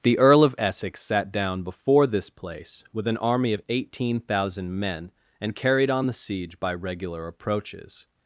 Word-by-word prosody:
The 120 -1 +5
earl 145 +3 +9
of 140 -4 +4
Essex - - -3
sat 100 -1 -1
down 95 -3 -2
before 135 +11 +4
this 100 -7 -3
place - - -12
with 110 0 -6
an 115 -1 0
army 120 0 +1
of 105 - -2
eighteen 120 -1 -2
thousand 95 -4 -3
men, 90 -3 -5 0.3
and 105 0 -5
carried 135 +1 +3
on 130 0 +1
the 130 - 0
siege 90 -5 -8
by 90 -2 -2
regular 90 -2 -7
approaches. 105 +5 -7
105 Hz, 175 wpm, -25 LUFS, 95-125 Hz, 0.3 s, earl